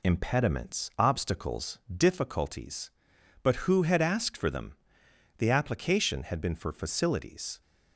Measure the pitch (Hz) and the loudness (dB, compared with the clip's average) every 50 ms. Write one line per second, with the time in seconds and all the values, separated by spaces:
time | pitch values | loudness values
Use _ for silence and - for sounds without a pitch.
0 | - 90 87 87 - - - 127 123 98 71 64 58 - - - - - _ - | 4 2 2 2 2 0 2 2 4 2 2 0 -4 -6 -8 -8 -8 -8 _ 2
1 | 110 127 143 - - - 95 - - 69 58 57 - - - - _ - 90 90 | 4 4 4 0 -2 -4 -4 -4 -4 -6 -6 -4 -8 -10 -12 -14 _ -12 0 4
2 | 160 180 180 - 131 - - 85 71 - - - 58 - - - - - _ _ | 4 4 4 2 -6 -2 0 -2 -2 -2 -4 -12 -12 -12 -12 -12 -12 -14 _ _
3 | _ _ _ _ _ _ _ - _ 131 123 - - 180 185 190 175 156 180 165 | _ _ _ _ _ _ _ 0 _ 2 2 2 2 2 4 4 4 4 4 2
4 | 160 165 190 226 - - - - - 78 65 65 55 52 - _ _ _ _ _ | 2 2 0 -2 -4 -6 -6 -2 -2 -2 -2 -2 -8 -10 -16 _ _ _ _ _
5 | _ _ _ _ _ _ _ - 113 110 127 143 147 - - - - - 185 214 | _ _ _ _ _ _ _ -2 0 2 2 2 0 -2 -6 -6 0 0 0 2
6 | - - - 67 73 - 90 78 78 90 80 - - 82 71 - - 78 - - | 0 -2 -2 -4 -6 -6 -6 -2 -2 -2 -4 -2 -4 -8 -6 -6 -8 -6 -2 -2
7 | 165 170 139 87 - - 73 73 - - - - _ _ _ _ _ _ _ | 0 0 0 -2 -6 -10 -14 -14 -12 -12 -12 -14 _ _ _ _ _ _ _